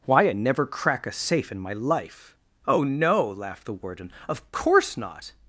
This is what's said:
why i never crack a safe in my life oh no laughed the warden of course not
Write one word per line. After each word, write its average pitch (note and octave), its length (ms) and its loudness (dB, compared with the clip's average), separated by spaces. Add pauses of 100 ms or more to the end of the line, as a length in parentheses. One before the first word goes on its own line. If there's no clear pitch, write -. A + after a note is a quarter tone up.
why D#3+ 240 6
i B2+ 60 2
never B2+ 320 2
crack - 400 -2
a G#2+ 60 -6
safe - 400 -2
in G2 80 -8
my F#2+ 140 -8
life A#2 600 -4 (300)
oh D3+ 180 4
no D#3 440 2
laughed G2 380 -10
the A2 80 -6
warden F2+ 380 -10 (160)
of - 240 -6
course - 440 2
not F#2 380 -10 (140)